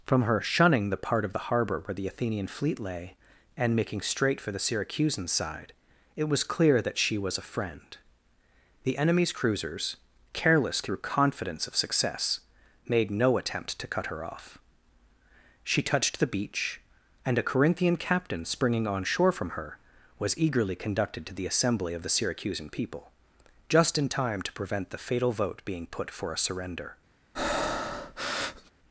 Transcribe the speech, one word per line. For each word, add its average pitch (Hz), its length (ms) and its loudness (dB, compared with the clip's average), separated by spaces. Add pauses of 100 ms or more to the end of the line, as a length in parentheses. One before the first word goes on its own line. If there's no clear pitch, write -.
From 127 180 4
her 110 180 2
shunning 135 480 4
the 95 80 0
part 110 280 0
of 95 80 -6
the - 140 -6
harbour 107 340 2
where 92 140 -6
the 95 140 -4
Athenian 107 400 -2
fleet - 320 -2
lay, 92 360 -8 (400)
and 117 200 2
making 107 260 0
straight 135 380 0
for 107 120 -6
the 98 80 -4
Syracusan 107 680 -2
side, 78 460 -6 (420)
it 156 80 -2
was 147 200 2
clear 143 380 6
that - 160 -2
she - 200 0
was 95 200 -2
a - 120 -10
friend; 87 480 -8 (880)
the 131 140 0
enemy's 170 340 4
cruisers, 92 680 -2 (340)
careless 151 480 4
through 95 180 -2
confidence 113 720 0
of - 80 -8
success, - 640 -2 (480)
made 113 220 4
no 113 280 4
attempt - 400 -6
to - 100 -10
cut - 180 -4
her 80 180 -6
off; - 340 -12 (1040)
she - 200 0
touched - 360 0
the 147 140 2
beach, - 480 -4 (460)
and 123 120 2
a 110 60 2
Corinthian 170 540 4
captain 98 480 -2
springing 117 420 2
on 95 160 0
shore 180 280 4
from 90 180 -4
her, 76 280 -8 (400)
was 104 200 0
eagerly 123 380 2
conducted 101 500 -2
to 95 80 -12
the 92 120 -4
assembly 95 480 0
of 82 100 -6
the 95 60 -6
Syracusan 85 600 -2
people, - 420 -8 (560)
just 160 300 6
in 143 100 2
time 113 340 0
to - 120 -6
prevent 98 380 -4
the - 60 -8
fatal 123 340 0
vote 101 340 -2
being 87 200 -6
put - 240 -6
for 85 220 -6
a 80 60 -4
surrender. 90 580 -6 (2000)